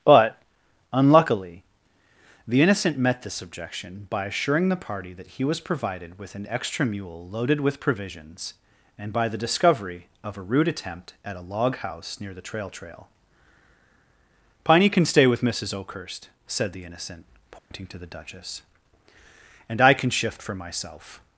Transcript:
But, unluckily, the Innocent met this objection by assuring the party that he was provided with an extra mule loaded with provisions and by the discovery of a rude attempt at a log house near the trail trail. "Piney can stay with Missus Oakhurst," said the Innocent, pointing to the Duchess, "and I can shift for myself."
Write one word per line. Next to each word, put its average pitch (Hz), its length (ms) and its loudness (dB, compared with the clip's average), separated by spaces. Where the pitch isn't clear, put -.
But, 113 320 8
unluckily, 127 720 4
the 120 140 4
Innocent 180 360 4
met 127 240 2
this - 200 -10
objection 92 680 -12
by 101 160 -2
assuring 147 440 0
the 185 60 0
party 98 380 -10
that 90 160 -16
he - 140 -6
was 156 160 0
provided 92 580 -6
with 98 160 -14
an 101 160 -10
extra - 360 -4
mule 92 460 -8
loaded 127 300 0
with 139 180 -2
provisions 90 760 -6
and 104 160 -10
by 113 140 0
the 110 100 -4
discovery 104 720 0
of 104 140 -10
a 98 60 -12
rude 127 240 2
attempt 90 460 -10
at 98 140 -10
a 90 160 -12
log 120 240 0
house - 420 -10
near 101 140 -12
the 90 80 -12
trail 101 280 -8
trail. - 400 -16
"Piney 180 260 6
can 185 160 2
stay 143 220 6
with 120 160 2
Missus 110 300 -2
Oakhurst," 95 560 -12
said 101 280 -4
the 92 120 -12
Innocent, 87 400 -14
pointing - 380 -18
to 92 100 -14
the 87 80 -12
Duchess, 82 560 -16
"and 113 120 -4
I 131 120 10
can 131 180 2
shift - 300 -4
for 104 140 -8
myself." 85 680 -12